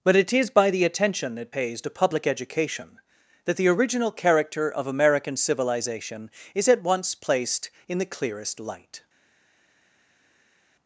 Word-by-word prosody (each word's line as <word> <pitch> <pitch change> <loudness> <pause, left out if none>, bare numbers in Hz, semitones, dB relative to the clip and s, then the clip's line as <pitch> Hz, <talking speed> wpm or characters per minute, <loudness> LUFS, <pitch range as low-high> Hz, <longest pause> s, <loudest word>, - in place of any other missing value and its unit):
But 190 0 +5
it 195 +2 +4
is 260 -3 +3
by 200 -1 +6
the 185 -1 +2
attention 170 - 0
it 120 - -11
pays 120 -4 -4
to - - -6
Public 165 -5 0
Education 140 +4 -3 0.5
that 175 -1 -1
the 185 -1 +2
original 235 +4 +2
character 155 -5 +2
of 140 -1 -5
American 145 0 +2
civilization 120 - -2 0.2
is 200 +5 +1
at 240 -5 +6
once 185 +1 0
placed 125 -2 -1 0.2
in 180 0 -4
the 190 - -1
clearest 105 - -6
light. 110 -1 -13
155 Hz, 145 wpm, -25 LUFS, 125-185 Hz, 0.5 s, by